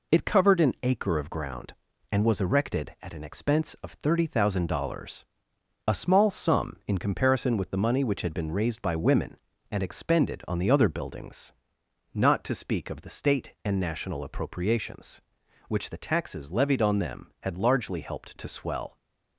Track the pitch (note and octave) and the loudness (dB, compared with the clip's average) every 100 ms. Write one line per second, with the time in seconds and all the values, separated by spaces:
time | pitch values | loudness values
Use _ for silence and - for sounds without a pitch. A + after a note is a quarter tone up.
0 | _ D#3+ - G3+ F#3+ F3 D3 - B2 B2+ | _ 0 4 4 6 6 4 2 -2 0
1 | G2+ D#2+ C#2+ E2 C#2+ B1 - - _ _ | 0 0 -2 -6 -6 -8 -12 -20 _ _
2 | _ G2+ A2 G#2 F2+ C#3 - E2+ D2 - | _ 2 2 2 2 2 0 -4 -4 -10
3 | - D#2 D2+ - - D3+ D#3 - - - | -12 -10 -10 -4 2 2 0 -8 -12 -4
4 | D3 E3 E3 A#2+ G#2 F#2+ E2 D#2 C#2 G1+ | 0 0 0 2 2 2 0 0 -2 -6
5 | E2+ - _ _ _ _ _ _ - G#2+ | -10 -14 _ _ _ _ _ _ -2 0
6 | - F#3 G#3+ - - A#2 G1+ - - F#2+ | 4 4 4 2 2 2 0 -8 -2 -2
7 | G#2 - C3 C3 C3 A2+ F#2+ F#2+ A2 C3 | 0 2 2 2 2 0 0 0 2 2
8 | B2+ G2 F2 D#2+ D#2+ F2+ A#2 A2 F#2 E2 | 0 0 -2 -2 -2 0 0 0 -2 2
9 | G2 C3 C2+ - _ _ _ G#2 F#2 - | 4 2 0 -10 _ _ _ -2 -2 -4
10 | - E3 B2+ C2 - E2+ F#2+ C#3+ G#2 D#2 | 0 2 2 -2 -4 0 2 4 4 2
11 | C#2 A#1+ G#1+ - - _ _ _ _ _ | -8 -8 -12 -10 -12 _ _ _ _ _
12 | _ G#2+ B2+ C#3+ - A#2 - G2+ - D#2 | _ 0 2 2 -2 -6 -2 -4 -4 -10
13 | - - C#3+ C#3+ - _ G#2 G2 F2 D2+ | -8 -2 0 0 -4 _ -2 0 0 -4
14 | F#2+ D2 C#2 - D#2+ - F2+ A#2 - - | -6 -6 -4 -4 -4 -2 0 0 -4 -8
15 | - - _ _ _ _ _ G#2+ - - | -8 -8 _ _ _ _ _ -4 -2 -10
16 | - E3 - E2 C#2+ F#2+ C#3 B2+ G#2+ G#2 | -2 -4 -2 -8 -4 0 2 4 4 4
17 | D#2+ G1+ G1+ _ G2 F2+ A2 C3 - F2 | 0 -4 -14 _ -6 0 0 0 -2 -6
18 | - D2+ - - E2+ - E2+ C#2 G#1+ _ | -6 -10 -10 -12 -8 -6 -4 -4 -6 _
19 | _ _ _ | _ _ _